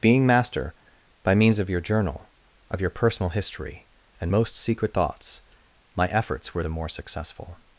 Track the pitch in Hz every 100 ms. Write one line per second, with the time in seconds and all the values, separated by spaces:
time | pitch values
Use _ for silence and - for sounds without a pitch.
0 | 110 127 127 123 123 - 65 - _ _
1 | _ _ - 101 110 107 95 90 87 110
2 | 92 71 - _ _ _ _ 101 90 -
3 | 117 - 90 101 - - - 78 _ _
4 | _ _ 87 101 117 - - 113 110 98
5 | 82 - - - _ _ _ _ _ -
6 | 90 107 - - - 85 82 80 80 -
7 | - - 82 - 85 87 _